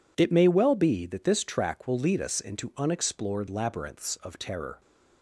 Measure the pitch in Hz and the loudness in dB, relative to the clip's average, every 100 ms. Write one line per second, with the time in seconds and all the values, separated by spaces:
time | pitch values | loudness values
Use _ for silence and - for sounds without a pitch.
0 | _ - 170 170 180 175 262 240 165 98 | _ 0 4 6 6 6 4 4 2 2
1 | 87 98 - 214 - - 90 - - 123 | -4 -2 0 0 0 -2 -2 -4 -4 -2
2 | 147 185 67 - - 101 - - 147 170 | 0 0 -2 -6 -6 -10 -10 -4 -2 -2
3 | - - 101 101 98 101 117 85 73 - | -4 -4 -4 -2 -4 -4 -4 -4 -10 -8
4 | - - 92 - - 92 69 - _ _ | -8 -8 -10 -12 -8 -6 -8 -12 _ _
5 | _ _ | _ _